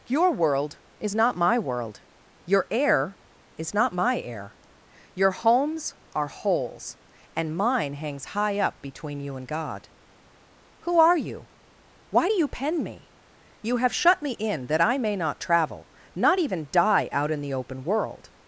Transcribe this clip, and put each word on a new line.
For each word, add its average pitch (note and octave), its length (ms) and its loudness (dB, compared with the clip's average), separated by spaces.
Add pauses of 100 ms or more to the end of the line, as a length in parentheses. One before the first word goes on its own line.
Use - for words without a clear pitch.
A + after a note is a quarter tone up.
Your E4 240 2
world D3+ 480 0 (200)
is G3+ 140 -4
not A3 240 2
my F#3 220 2
world; B2 420 -4 (420)
your F#3+ 280 2
air G3 480 0 (360)
is - 180 -6
not G#3 200 0
my F#3 260 0
air; G#2 380 -10 (560)
your F#3+ 180 4
homes C#4+ 640 0 (200)
are D3 140 0
holes, D3 720 -4 (380)
and D#3+ 200 -2
mine F#3+ 380 0
hangs C#3+ 400 -8
high G#3 240 -2
up G3 240 -2
between C#3+ 380 -8
you C#3+ 160 -6
and B2+ 120 -10
God. C#3+ 420 -6 (880)
Who F4 200 2
are E4+ 180 6
you? C3 300 -6 (600)
Why C4+ 200 2
do G#4+ 60 2
you E4+ 140 2
pen D#4 340 -2
me? A#2 300 -8 (500)
You A#3+ 160 -2
have B3 160 0
shut - 300 2
me C#4+ 160 -2
in E3 280 -2
that D3+ 140 2
I A3 160 2
may G#3+ 200 -2
not D#3+ 240 -2
travel, C#3+ 500 0 (240)
not C#4 240 2
even G3 320 -2
die F3 400 2
out D3 200 -2
in D3 100 -2
the C#3+ 120 -4
open C3 300 -6
world. D#3+ 480 -2 (160)